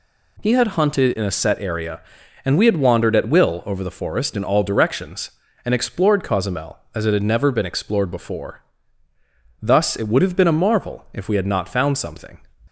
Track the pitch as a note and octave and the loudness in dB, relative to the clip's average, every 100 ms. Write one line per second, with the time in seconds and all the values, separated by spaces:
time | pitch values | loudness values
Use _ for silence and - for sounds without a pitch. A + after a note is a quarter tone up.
0 | _ _ _ - G#3 B3+ A3+ F3 D3+ C#3 | _ _ _ -4 2 4 2 2 0 2
1 | C3 G#2+ G#2 - A2 G2+ G2 E2+ E2 D#2+ | 2 2 -2 0 0 0 -2 -4 -6 -10
2 | - - - - C3 D3 A#3 F3 C3 A#2 | -16 -20 -20 -8 0 4 4 4 2 4
3 | A2+ G#2+ G#2+ E3 A#2 F2 - F#2+ F#2 - | 4 2 2 2 2 0 -6 -6 -6 -6
4 | F2 F2+ D3 G2+ F#2+ G#2 G2 G#2 E3+ - | -6 -4 -4 -6 0 0 2 0 0 -2
5 | D#2 F2+ - _ _ _ A#2+ A#2+ - - | -12 -12 -14 _ _ _ -4 -4 -4 0
6 | F#3+ G3+ - G2+ F#2+ F2 D#2+ - _ A2+ | 2 2 0 -2 0 -6 -10 -18 _ -2
7 | G#2+ G#2 G#2 A#2 C#3+ A#2+ F#2 - - G#2 | 0 0 0 2 2 0 -4 -8 -4 -2
8 | F#2+ F2 - F2 C#2+ - _ _ _ _ | -2 -6 -8 -8 -8 -14 _ _ _ _
9 | _ _ _ _ _ _ G#2+ C#3 D#3+ - | _ _ _ _ _ _ 2 2 2 -6
10 | G#2+ A#2+ F#3 F3+ F3+ D#3 G3 A3+ - B1+ | 0 2 2 2 2 2 0 0 -4 -14
11 | - - G2 G2+ F#2+ F#2+ F2 B2 C#3+ C#3 | -12 -12 -2 -2 0 -2 -2 -2 0 -2
12 | D2+ D2+ - - - _ - | -6 -12 -18 -20 -20 _ -20